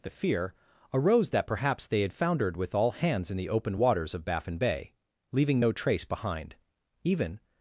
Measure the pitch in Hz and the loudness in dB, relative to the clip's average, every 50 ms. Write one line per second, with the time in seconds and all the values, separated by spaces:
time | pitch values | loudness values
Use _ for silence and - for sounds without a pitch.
0 | - - - - - 185 117 85 90 92 - _ _ _ _ _ - _ - 135 | -12 -14 -8 -4 0 0 0 0 -2 -4 -8 _ _ _ _ _ -14 _ -2 2
1 | 139 185 233 240 190 - - 104 - - 113 101 131 139 127 - - - - 104 | 4 6 6 4 4 2 0 -2 0 0 -2 0 0 -2 0 -2 -2 0 2 2
2 | 101 95 - - 170 170 175 143 110 92 82 87 92 - - 101 110 120 - - | 2 0 0 -2 0 0 2 0 0 -2 0 -2 -4 0 2 2 2 2 0 0
3 | 165 175 135 95 - - 101 92 92 - 107 113 - 110 98 95 120 127 110 87 | -2 0 0 0 -2 -2 -4 -4 -2 0 -2 -2 0 -2 0 2 2 2 2 2
4 | 80 78 - 90 80 92 87 82 - - 85 82 123 117 92 67 - - _ _ | 0 -4 -6 -6 -4 -4 -4 -4 -4 -6 -4 -2 0 0 -2 -2 -6 -14 _ _
5 | _ _ _ _ _ _ - 131 147 143 139 123 120 113 107 - - 143 110 87 | _ _ _ _ _ _ 0 0 2 2 2 4 2 2 2 0 0 0 0 0
6 | - - 95 - - 101 85 80 78 - - _ _ _ _ _ _ _ _ _ | 0 -4 -6 -4 -4 -6 -6 -6 -8 -12 -16 _ _ _ _ _ _ _ _ _
7 | _ 165 196 165 110 80 87 - _ _ _ _ | _ -2 0 0 -2 -4 -6 -12 _ _ _ _